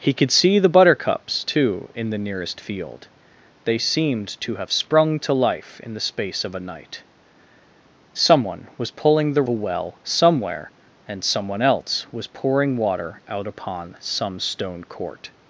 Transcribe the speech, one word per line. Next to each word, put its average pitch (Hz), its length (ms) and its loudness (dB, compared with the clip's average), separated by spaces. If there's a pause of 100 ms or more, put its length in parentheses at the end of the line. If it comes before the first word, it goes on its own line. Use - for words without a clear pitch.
He 143 120 2
could 131 180 2
see 190 260 4
the 190 100 6
buttercups, - 760 4
too, 117 520 0
in 113 140 -4
the 107 80 -2
nearest 98 420 -6
field; 80 460 -8 (600)
they 113 120 2
seemed 120 640 -2
to 113 140 -4
have 95 160 -6
sprung 156 480 2
to - 120 -2
life 120 520 0
in 113 100 -10
the 107 60 -8
space - 440 -6
of 95 120 -8
a 95 40 -6
night. 87 440 -12 (1080)
Someone 104 560 2 (120)
was 120 100 -4
pulling 151 460 2
the 143 120 4
a 123 60 0
well 90 500 -4
somewhere 107 680 2 (340)
and 98 160 -10
someone 101 380 -4
else 120 500 0
was 113 160 -8
pouring 135 520 0
water 90 500 -2
out 101 180 -6
upon 90 540 -10
some 95 400 -6
stone 90 480 -6
court. - 420 -10 (180)